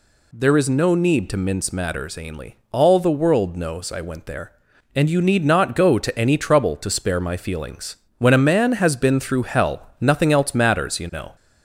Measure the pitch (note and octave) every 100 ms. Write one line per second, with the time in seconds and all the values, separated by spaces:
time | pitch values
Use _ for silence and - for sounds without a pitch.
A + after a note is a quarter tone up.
0 | _ _ _ A#2 C3+ D3+ C3+ C3 F3+ F3
1 | F3 D3 F#2 G2 F#2 F#2+ - F#2 F2 C#2+
2 | D2 - D#2+ D#2 A#1+ _ _ A#2+ D#3+ F#3
3 | F3 C#3+ E3 C#3 F#2 F2 E2 E2 F2 -
4 | E2+ D#2 - C#2+ E2+ _ _ _ _ C#3+
5 | D#3 F3 F3+ G3 D3 E3+ F#3+ A#2+ F3+ A2
6 | - - A#2 D3 - D3+ G2+ D2 G2+ -
7 | G2+ F2+ F2 F2+ - F2 C2+ C2 - -
8 | _ _ A#2+ C3 C#3+ F#3+ A#3+ A3+ F3+ C3
9 | C3 C3+ - C3 A#2 C3 E2 C#2 - _
10 | B2 D3 D#3+ D3 C3+ A#2+ A#2 F#2+ C2 -
11 | E2+ D#2+ - - _ _